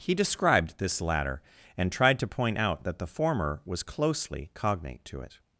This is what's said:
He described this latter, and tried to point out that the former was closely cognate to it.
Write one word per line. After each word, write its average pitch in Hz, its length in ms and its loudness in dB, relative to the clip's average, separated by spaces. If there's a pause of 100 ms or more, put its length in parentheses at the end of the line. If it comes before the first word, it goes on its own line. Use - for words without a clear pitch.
He 185 140 2
described 151 640 4
this 95 200 -2
latter, 73 440 0 (340)
and 90 140 2
tried 127 260 4
to 113 100 -2
point 117 300 -2
out 101 300 -2
that 87 140 -4
the 90 60 -4
former 95 600 -2
was 90 180 -6
closely 147 720 -4
cognate 82 520 -4
to 65 160 -12
it. - 200 -16 (200)